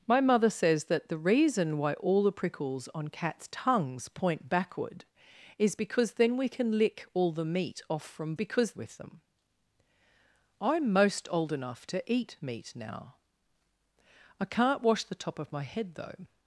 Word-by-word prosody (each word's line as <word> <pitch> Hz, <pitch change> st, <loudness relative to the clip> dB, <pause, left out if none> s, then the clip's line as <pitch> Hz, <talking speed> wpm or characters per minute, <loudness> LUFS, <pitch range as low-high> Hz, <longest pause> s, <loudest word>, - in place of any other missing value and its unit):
My 240 Hz, +3 st, +6 dB
mother 245 Hz, -4 st, +6 dB
says 160 Hz, -6 st, +2 dB
that 160 Hz, -3 st, -1 dB
the 165 Hz, -, -3 dB
reason 190 Hz, -, +3 dB
why 150 Hz, 0 st, 0 dB
all 190 Hz, +2 st, +3 dB
the 200 Hz, -, +5 dB
prickles 140 Hz, -9 st, -5 dB
on 155 Hz, -2 st, -6 dB
Cats' 160 Hz, +1 st, -6 dB
tongues 155 Hz, -, 0 dB
point 165 Hz, -7 st, -2 dB
backward 185 Hz, -, -3 dB, 0.5 s
is 210 Hz, -4 st, +3 dB
because 220 Hz, +1 st, 0 dB
then 235 Hz, +1 st, +4 dB
we 265 Hz, -1 st, +1 dB
can 230 Hz, -3 st, -1 dB
lick 220 Hz, -1 st, +1 dB
all 180 Hz, -2 st, +2 dB
the 165 Hz, 0 st, -4 dB
meat 175 Hz, +1 st, -3 dB
off 155 Hz, -2 st, -3 dB
from 160 Hz, 0 st, -8 dB
because 215 Hz, +5 st, 0 dB
with -, -, -12 dB
them. -, -, -17 dB, 1.4 s
I'm 290 Hz, -7 st, +2 dB
'most 200 Hz, 0 st, +4 dB
old 165 Hz, -2 st, -1 dB
enough 125 Hz, -4 st, -6 dB
to 185 Hz, 0 st, -3 dB
eat 240 Hz, -2 st, -1 dB
meat 125 Hz, -7 st, -9 dB
now. -, -, -12 dB, 1.2 s
I -, -, 0 dB
can't 250 Hz, +8 st, +2 dB
wash 225 Hz, -1 st, +4 dB
the 215 Hz, -4 st, -9 dB
top 165 Hz, -3 st, -8 dB
of 155 Hz, -1 st, -9 dB
my 145 Hz, -1 st, -5 dB
head 180 Hz, -, -7 dB
though. 180 Hz, 0 st, -12 dB
185 Hz, 170 wpm, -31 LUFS, 155-225 Hz, 1.4 s, My